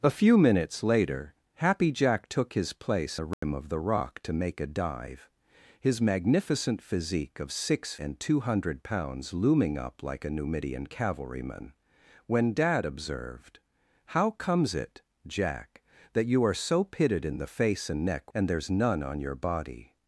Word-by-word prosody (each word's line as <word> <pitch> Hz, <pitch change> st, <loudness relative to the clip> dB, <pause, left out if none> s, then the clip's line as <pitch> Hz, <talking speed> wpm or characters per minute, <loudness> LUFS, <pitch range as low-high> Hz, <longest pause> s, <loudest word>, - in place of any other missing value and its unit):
A 145 Hz, -, +8 dB
few 215 Hz, -, +7 dB
minutes 105 Hz, -, +6 dB
later 85 Hz, -11 st, +1 dB, 0.2 s
Happy 175 Hz, 0 st, +4 dB
Jack 125 Hz, -6 st, +2 dB
took -, -, -1 dB
his -, -, -1 dB
place -, -, -2 dB
the 80 Hz, -, -5 dB
rim 80 Hz, -2 st, -5 dB
of 70 Hz, +1 st, -7 dB
the 80 Hz, -, -2 dB
rock 80 Hz, -, -1 dB
to -, -, -6 dB
make 85 Hz, +1 st, -2 dB
a 75 Hz, -, -3 dB
dive, 70 Hz, -4 st, -6 dB, 0.5 s
his 130 Hz, -3 st, +2 dB
magnificent 120 Hz, -, +2 dB
physique 85 Hz, -4 st, -3 dB
of -, -, -7 dB
six -, -, -1 dB
and 75 Hz, -1 st, -8 dB
two 150 Hz, -2 st, +2 dB
hundred 95 Hz, -, -2 dB
pounds 65 Hz, +4 st, -5 dB
looming 115 Hz, -, +4 dB
up 65 Hz, -2 st, -9 dB
like -, -, -7 dB
a 75 Hz, -, -4 dB
Numidian 70 Hz, -3 st, -4 dB
cavalryman, 65 Hz, -1 st, -6 dB, 0.5 s
when 115 Hz, -1 st, +2 dB
Dad 165 Hz, -, +3 dB
observed, 65 Hz, -4 st, -9 dB, 0.6 s
"How 215 Hz, +3 st, +5 dB
comes 175 Hz, -, +1 dB
it, -, -, -7 dB, 0.2 s
Jack, -, -, -4 dB, 0.3 s
that 115 Hz, -, +3 dB
you 125 Hz, +1 st, +4 dB
are -, -, +4 dB
so 170 Hz, +3 st, +2 dB
pitted 170 Hz, -6 st, +1 dB
in -, -, -4 dB
the -, -, -6 dB
face 105 Hz, -5 st, 0 dB
and 75 Hz, +2 st, -2 dB
neck 95 Hz, +1 st, -3 dB
and 100 Hz, -4 st, 0 dB
there's 85 Hz, 0 st, -2 dB
none 100 Hz, -5 st, +2 dB
on 70 Hz, +2 st, -5 dB
your 70 Hz, -1 st, -5 dB
body?" 65 Hz, -5 st, -6 dB
90 Hz, 165 wpm, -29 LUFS, -, 0.6 s, A